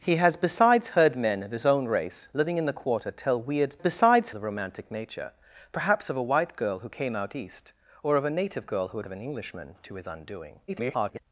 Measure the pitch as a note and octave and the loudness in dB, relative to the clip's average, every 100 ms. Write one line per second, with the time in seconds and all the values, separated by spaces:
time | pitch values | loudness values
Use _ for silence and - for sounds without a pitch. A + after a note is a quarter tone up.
0 | - E3 F3 E3+ F3 - A#3 A#3+ - F3+ | 2 4 4 4 -2 6 6 6 4 6
1 | D#3 C3 A2+ G2+ G2+ A#2 C#3+ C#3 B2 G#2 | 6 6 0 0 -4 0 4 4 2 0
2 | E2 - - C3+ D3+ E3+ D#3 - C3+ A2+ | 0 -10 -8 -2 0 0 -2 -4 -2 -2
3 | - - C#3 B2 A#2+ D3 C#3 - F3 - | -4 -6 -2 -2 0 0 0 0 -2 4
4 | A#3 A#3+ A#3 G#2+ G#2+ G#2 F#2+ - - A2 | 6 6 2 -6 -4 -4 -6 -8 -10 -10
5 | A2 - C2 _ _ - - - E3+ G#3 | -10 -10 -10 _ _ -20 -10 -6 0 0
6 | - C3 B2 C#3+ E3+ - G#2+ F#2+ A2+ - | 0 -4 2 0 0 -2 -2 -2 -8 -8
7 | C3+ A2 G2+ C#3 F#2 - - _ _ - | -6 -4 -6 -8 -10 -14 -18 _ _ -8
8 | D3 D3 D3 D#3+ G3 C3+ - G2+ F#2 A2 | 0 0 2 -2 -2 -4 -4 -2 -2 -6
9 | G2 F#2+ B2 C3 - F2+ C#2+ - - G2 | -8 -10 -8 -8 -10 -12 -14 -16 -14 -12
10 | F2+ D#2+ D#2 G2 D#2 - - G3 A#2+ B2 | -10 -12 -12 -12 -12 -16 -10 -4 -2 -2
11 | G#2 - _ | -2 -4 _